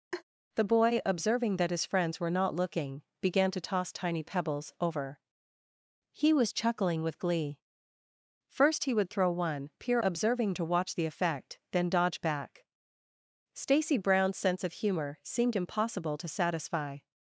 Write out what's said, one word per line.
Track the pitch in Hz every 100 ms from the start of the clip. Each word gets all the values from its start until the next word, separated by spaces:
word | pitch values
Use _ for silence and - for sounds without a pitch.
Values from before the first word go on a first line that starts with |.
| _ 359 _ _ _ -
The | 208
boy, | 226 226 233 -
observing | 175 208 240 226 180
that | 175
his | 170 -
friends | 190 165 -
were | 170
not | 180 190
looking, | 170 180 170 139 139 _ _
began | 185 190 190
to | 185
toss | - 185 180
tiny | - 180 165
pebbles | - 196 160 147 - _
over. | 170 160 135 143 _ _ _ _ _ _ _ _ _
He | - 302
was | 311 226
chuckling | - 226 233 185 160
with | 160 -
glee. | 175 170 147 147 _ _ _ _ _ _ _ _ _
First | - 294 311
he | -
would | 220 185
throw | - 185
one, | 175 170 143 143 _
peer | - 240
observing | 190 170 214 240 214
to | 180
watch | 165 175 185
the | -
effect, | 160 - 175 139 - - _
then | 175 175
dodge | 175 175 -
back. | 165 147 131 - _ _ _ _ _ _ _ _ _
Stacy | - - 285 - 254
Brown's | 196 190 190 190
sense | 190 180
of | 180
humor | - 208 180 143 147
seemed | - - 240
impossible | 208 175 - 226 - 160
to | 147 160
satisfy. | - 175 165 - 160 147 139 _ _